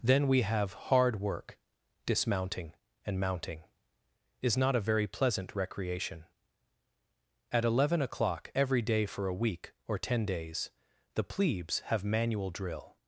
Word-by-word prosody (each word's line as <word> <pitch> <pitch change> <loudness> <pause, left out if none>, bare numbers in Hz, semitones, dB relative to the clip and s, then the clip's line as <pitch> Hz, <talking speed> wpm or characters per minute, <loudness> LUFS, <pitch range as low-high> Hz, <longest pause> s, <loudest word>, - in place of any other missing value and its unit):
Then 135 +4 +6
we 130 -1 +6
have 105 -3 0
hard 125 -3 +3
work. 100 0 -5 0.5
Dismounting 95 -4 0 0.3
and 95 -2 -2
mounting 90 -4 -2 0.8
is 125 -1 +3
not 130 0 +4
a 120 - +3
very 110 +1 +2
pleasant 105 -2 -1
recreation. 90 -4 -3 1.3
At 120 -1 +3
eleven 140 +8 +4
o'clock, 135 - -1
every 135 -2 +3
day 110 -1 +2
for 100 -1 -4
a 90 - -1
week 100 -4 -2
or - - -1
ten 120 -3 0
days, 80 -4 -3 0.4
the - - 0
plebes 110 - 0
have 105 -3 0
manual 110 -2 0
drill. 85 -4 -7
105 Hz, 140 wpm, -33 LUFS, 95-125 Hz, 1.3 s, Then